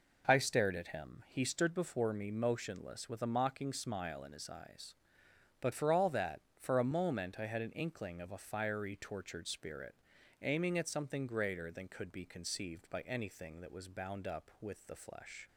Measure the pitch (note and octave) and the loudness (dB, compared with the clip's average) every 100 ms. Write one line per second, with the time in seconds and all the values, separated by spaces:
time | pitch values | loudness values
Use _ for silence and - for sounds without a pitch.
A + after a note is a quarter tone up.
0 | _ _ - C3+ - B2+ G2+ F2 E2+ D#2+ | _ _ 6 6 8 6 6 2 -4 -6
1 | C#2 A#1+ - - B2 - E3+ F3 E3+ B2+ | -8 -12 -6 0 0 4 2 2 -2 2
2 | A2+ G#2+ G2+ A2 A#2+ A#2 - F#2 - - | 2 2 -2 2 2 2 -2 -6 -8 -10
3 | - A2+ A#2+ A#2+ C3 - C#3 C3 B2+ G2+ | -8 -2 2 4 4 2 -4 -2 -2 -2
4 | F2 C#2 C#2 D2 - E2+ - - - - | -2 -4 -8 -10 -10 -10 -12 -14 -16 -16
5 | _ - - - - _ B2+ - D3+ E3+ | _ -20 -20 -20 -20 _ -2 2 6 6
6 | F#3+ B2 F2 D2 _ _ - B2+ B2 D#3+ | 6 4 0 -4 _ _ 2 4 6 4
7 | F#3 A#2 F2+ - G#2+ A2+ A2+ - D#3+ - | 4 2 -2 -4 -2 -2 -2 -2 -4 -2
8 | F#2+ F2 F2 F#2+ - G#2+ G#2+ G#2+ G2+ G2+ | -6 -6 -8 -8 -4 0 0 0 -2 -6
9 | - G2 - F2 E2 - D#2+ D2 C2 - | -6 -6 -6 -6 -6 -6 -6 -6 -8 -12
10 | _ - - _ C3 D3+ F3+ F3 D#3+ D3+ | _ -20 -20 _ 0 2 2 2 0 -2
11 | C#3+ C#3+ C3 A2+ G#2 F2 E2 E2+ F#2+ - | -2 -2 0 2 2 0 -4 -6 -10 -8
12 | F#2+ F#2+ F2 F#2 E2+ - F#2+ E2 - F#2 | -6 -6 -8 -6 -4 -4 -4 -6 -6 -6
13 | D#2 B2 G2+ - E2+ D#2+ F2 F2 F#2 F#2+ | -2 -2 -2 -6 -10 -8 -10 -10 -8 -6
14 | F#2+ G2 F#2+ D#2+ - - G#2+ F#2 - - | -4 -2 -2 -4 -8 -8 -6 -6 -10 -12
15 | - - - - - | -10 -12 -12 -14 -14